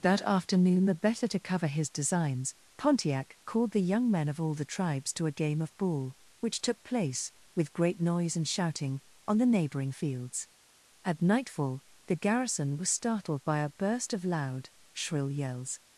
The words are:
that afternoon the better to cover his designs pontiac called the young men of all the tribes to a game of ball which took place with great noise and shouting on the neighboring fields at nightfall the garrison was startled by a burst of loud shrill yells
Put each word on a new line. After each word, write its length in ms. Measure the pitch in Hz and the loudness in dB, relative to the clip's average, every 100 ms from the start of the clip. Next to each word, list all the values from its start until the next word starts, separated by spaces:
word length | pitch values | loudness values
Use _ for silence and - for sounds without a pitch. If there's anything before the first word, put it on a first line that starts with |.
that 220 | 180 202 | 4 4
afternoon 600 | - 196 - 185 185 180 | 4 0 2 4 6 6
the 100 | 190 | 4
better 320 | 165 208 233 233 | 4 0 0 -2
to 120 | 196 | -2
cover 280 | - 185 165 | -2 -2 0
his 240 | 147 151 | -2 -2
designs 640 | 156 147 180 151 127 131 - - | -2 0 0 0 -2 -6 -8 -20
pontiac 640 | - 285 269 156 135 - - | -2 2 2 2 -2 -4 -14
called 240 | - 226 233 | -4 0 2
the 100 | 208 | 2
young 300 | 180 208 247 | 2 2 2
men 200 | 185 151 | 2 0
of 120 | 147 | 0
all 140 | 160 | -2
the 100 | 147 | -2
tribes 480 | 143 - 180 139 - | -6 -2 -2 -2 -4
to 140 | - 160 | -2 -4
a 40 | |
game 300 | - 151 151 | 0 -2 0
of 160 | 160 - | -4 -2
ball 380 | 190 147 131 - - _ | -2 0 -4 -10 -20 _
which 200 | 233 - | -4 -2
took 220 | - 240 | -4 -4
place 500 | - 247 156 127 - - - | -4 -2 -2 -4 -8 -12 -6
with 180 | - 156 | -4 -2
great 300 | - 170 175 | 0 0 2
noise 340 | 170 175 170 | 0 2 0
and 120 | 170 151 | -2 -2
shouting 540 | - 170 - 139 139 - - - | 0 -2 -2 -4 -4 -8 -12 0
on 100 | 214 | 4
the 80 | |
neighboring 460 | 247 214 147 139 135 | 6 4 2 -2 -4
fields 580 | 135 156 127 123 - - _ _ _ _ _ | -2 -4 -4 -6 -10 -12 _ _ _ _ _
at 180 | 190 160 | -4 2
nightfall 600 | 175 226 254 - 139 131 - - - | 4 2 0 -4 -2 -4 -12 -20 -4
the 80 | |
garrison 640 | 175 202 240 254 - 139 143 | -2 0 0 0 -2 -2 -2
was 120 | 180 | -2
startled 540 | - 233 220 175 143 | -2 -2 -2 -2 -4
by 160 | - 151 | 0 0
a 120 | 147 | -2
burst 420 | - 196 240 - | -2 -2 -2 -4
of 100 | 208 | -4
loud 460 | 180 165 135 131 - - - | -2 -2 -2 -6 -10 -20 -18
shrill 360 | - - 151 139 | -10 -4 -2 -2
yells 520 | 143 135 127 127 - _ | -2 -4 -6 -8 -12 _